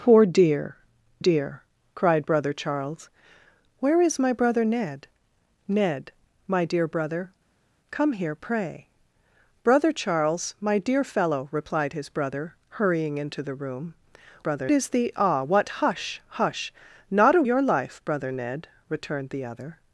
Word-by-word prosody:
'Poor 225 Hz, -3 st, +10 dB
dear, 165 Hz, -6 st, +3 dB, 0.4 s
dear!' 150 Hz, -6 st, +1 dB, 0.3 s
cried 160 Hz, -6 st, +3 dB
brother 150 Hz, -3 st, +1 dB
Charles 145 Hz, +1 st, -6 dB, 0.7 s
'Where 310 Hz, +6 st, +4 dB
is 320 Hz, -5 st, +3 dB
my 260 Hz, -1 st, +3 dB
brother 235 Hz, -1 st, +2 dB
Ned? 215 Hz, -, -3 dB, 0.6 s
Ned, 195 Hz, -9 st, -1 dB, 0.3 s
my 185 Hz, -3 st, +1 dB
dear 170 Hz, 0 st, +1 dB
brother, 165 Hz, +3 st, -4 dB, 0.6 s
come 295 Hz, 0 st, +2 dB
here 165 Hz, -7 st, -4 dB
pray.' 225 Hz, +7 st, -5 dB, 0.7 s
'Brother 290 Hz, +7 st, +5 dB
Charles, 165 Hz, -, -1 dB
my 210 Hz, 0 st, +1 dB
dear 265 Hz, +7 st, +1 dB
fellow,' 160 Hz, -, -1 dB
replied 150 Hz, -1 st, -2 dB
his 145 Hz, -3 st, -8 dB
brother, 145 Hz, +2 st, -5 dB
hurrying 160 Hz, -8 st, 0 dB
into 145 Hz, 0 st, -6 dB
the 140 Hz, -1 st, -7 dB
room, 140 Hz, +4 st, -9 dB, 0.5 s
'brother 150 Hz, -, -3 dB
is 280 Hz, -3 st, +3 dB
the 245 Hz, -2 st, 0 dB
ah! 175 Hz, -10 st, +2 dB
what' 200 Hz, +8 st, +3 dB
'Hush! 300 Hz, -2 st, -2 dB
hush! -, -, -2 dB, 0.4 s
not 205 Hz, -, +7 dB
a 330 Hz, -7 st, +5 dB
your 250 Hz, 0 st, +3 dB
life, 275 Hz, -, 0 dB
brother 145 Hz, -5 st, -3 dB
Ned,' 130 Hz, +4 st, -7 dB, 0.2 s
returned 145 Hz, -3 st, -6 dB
the 135 Hz, -2 st, -7 dB
other. 130 Hz, +7 st, -12 dB
165 Hz, 140 wpm, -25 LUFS, 145-220 Hz, 0.7 s, Poor